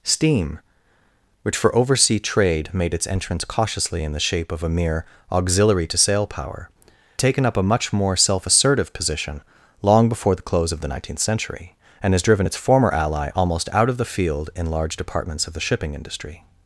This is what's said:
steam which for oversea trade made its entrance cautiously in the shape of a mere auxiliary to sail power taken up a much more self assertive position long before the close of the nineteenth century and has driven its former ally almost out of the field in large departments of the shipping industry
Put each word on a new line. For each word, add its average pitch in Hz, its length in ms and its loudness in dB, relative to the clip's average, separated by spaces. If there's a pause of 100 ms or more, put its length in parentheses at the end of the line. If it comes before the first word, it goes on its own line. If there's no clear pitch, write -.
steam 101 560 0 (840)
which 101 140 -2
for - 180 2
oversea 123 420 4
trade 85 560 0
made 87 200 0
its 85 120 -4
entrance - 400 -4
cautiously - 580 -2
in 76 100 -4
the 73 60 -4
shape 85 320 -2
of 82 120 -6
a 85 60 -2
mere 82 360 0 (260)
auxiliary 90 540 2
to 82 120 -6
sail 101 280 2
power - 440 -12 (480)
taken 131 280 2
up 113 120 0
a 95 60 2
much 110 280 0
more 98 240 0
self 95 300 2
assertive 131 480 2
position 73 480 -6 (400)
long 110 260 6
before 104 280 0
the - 60 -14
close 85 300 0
of 78 80 -6
the 76 80 -8
nineteenth 69 320 -8
century - 540 -4 (280)
and 98 120 2
has 90 80 4
driven 98 240 4
its 87 120 -2
former 131 360 4
ally 76 420 -2
almost 87 380 0
out 113 180 2
of 123 80 -4
the 123 60 -2
field 78 500 -2
in 82 160 -4
large 80 260 -2
departments - 520 -4
of 80 60 -14
the 80 60 -8
shipping 82 340 -2
industry - 500 -12 (220)